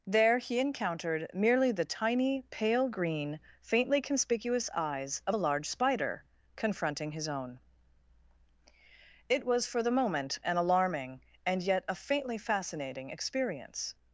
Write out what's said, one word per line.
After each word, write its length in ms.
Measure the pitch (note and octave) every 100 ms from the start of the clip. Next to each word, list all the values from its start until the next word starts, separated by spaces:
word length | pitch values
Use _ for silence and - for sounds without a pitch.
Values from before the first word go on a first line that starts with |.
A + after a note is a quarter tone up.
| -
There 320 | G#3+ A3 B3
he 180 | - A#3+
encountered 680 | C#4 - G3 E3 E3+ D#3+ D#3+
merely 400 | F#3 G#3+ B3+ C4
the 140 | F#3+
tiny, 560 | D#3+ - A3+ B3 C4 C4+ B3+
pale 400 | - A3 A#3+ C4
green, 500 | G#3 E3+ D#3 D3 D#3 - -
faintly 400 | - A3+ B3 C#4
conspicuous 680 | - C#4 - A#3 A#3+ A#3+ -
eyes 480 | - D#3 C#3 C#3 C#3 -
of 100 |
a 80 | G#3
large 260 | D#3+ C#3+ D3
spider, 560 | - C4 B3+ C3 F2 - _ _
confronting 580 | - A3 G3 D#3+ D3 D3+
his 140 | D#3 D#3
own. 320 | C#3 B2+ B2 - _ _ - _ - - - _ _ - - - - - - _
It 160 | C4+
was 220 | A#3+ B3
for 160 | A#3+ A#3+
the 160 | A#3 B3+
moment 400 | A#3+ D#3 C3+ -
an 140 | - F3
alarming, 640 | F3 F#3 F#3 D#3 C3 C3 - - -
and 160 | F#3
yet 200 | F3+ F#3 -
a 80 |
faintly 420 | F#3 - C#4+ C4 A3+
fascinating 720 | - G3+ F3+ D#3+ C3+ C3 C3
experience. 880 | - - C4 B3 C#3+ G2 - - - _